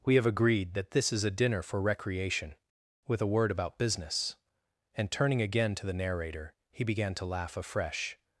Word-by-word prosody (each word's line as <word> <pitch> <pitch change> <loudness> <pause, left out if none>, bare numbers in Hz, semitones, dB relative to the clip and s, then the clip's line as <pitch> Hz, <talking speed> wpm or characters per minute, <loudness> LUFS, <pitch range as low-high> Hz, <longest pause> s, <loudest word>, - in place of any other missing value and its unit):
"We 130 -1 +6
have 130 -3 +7
agreed 110 -5 +4
that 95 -1 -4
this 140 -3 +3
is 105 -2 +1
a 105 - +2
dinner 115 0 +2
for 100 +3 -4
recreation, 95 -5 -1 0.5
with 115 - 0
a 105 - +2
word 110 +1 +3
about 90 -3 -4
business!" 115 -4 0 0.6
and 110 -3 -2
turning 140 -4 +3
again 110 0 +2
to 95 - -7
the 95 - -2
narrator 85 -4 -4 0.2
he - - -3
began 110 -4 0
to 95 - -5
laugh 90 -3 -5
afresh. - - -3
100 Hz, 185 wpm, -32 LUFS, 95-115 Hz, 0.6 s, have